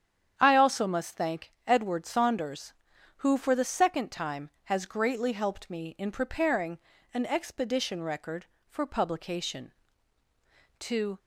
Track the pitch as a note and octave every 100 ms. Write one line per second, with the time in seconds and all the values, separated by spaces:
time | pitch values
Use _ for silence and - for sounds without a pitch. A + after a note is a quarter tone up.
0 | _ _ _ _ C4+ C4+ C4+ - G3+ F3
1 | - - E3 E3 - _ - B3 G#3 E3+
2 | - A#3+ A#3+ A3 D3+ C3 - _ _ _
3 | - _ C#4 C#4 C4+ B3+ B3 - F4+ D4+
4 | A3+ - D#3 C#3+ D3 _ - F#3+ F#3 G#3+
5 | A3+ A#3+ B3 G#3 G#3 F#3+ - E3+ E3 -
6 | G3+ G3+ B3+ - D#4+ A#3 E3 E3+ _ _
7 | _ B3 A#3+ E4+ - - A#3+ B3+ - F3+
8 | E3 D3+ - E3 - _ _ - D4 -
9 | E3+ E3 - F3 - C#3 A#2+ _ _ _
10 | _ _ _ _ _ _ _ _ - A#3
11 | G#3 F#3+